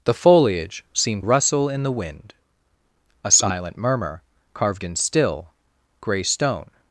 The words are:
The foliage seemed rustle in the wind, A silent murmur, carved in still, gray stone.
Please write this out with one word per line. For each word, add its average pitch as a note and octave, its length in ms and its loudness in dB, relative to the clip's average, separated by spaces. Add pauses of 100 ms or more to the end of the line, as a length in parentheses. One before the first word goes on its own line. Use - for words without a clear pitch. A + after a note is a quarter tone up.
The A#2+ 100 0
foliage G#2+ 680 4 (100)
seemed G2+ 320 -4
rustle C#3 480 0
in C#3 160 -4
the C3+ 80 -2
wind, E2+ 420 -10 (880)
A G#2 80 -4
silent F2+ 460 0
murmur, G#2 440 -2 (320)
carved G2+ 300 -2
in F2 140 -6
still, E2+ 580 -2 (460)
gray G2 240 -2
stone. B2 480 -4 (180)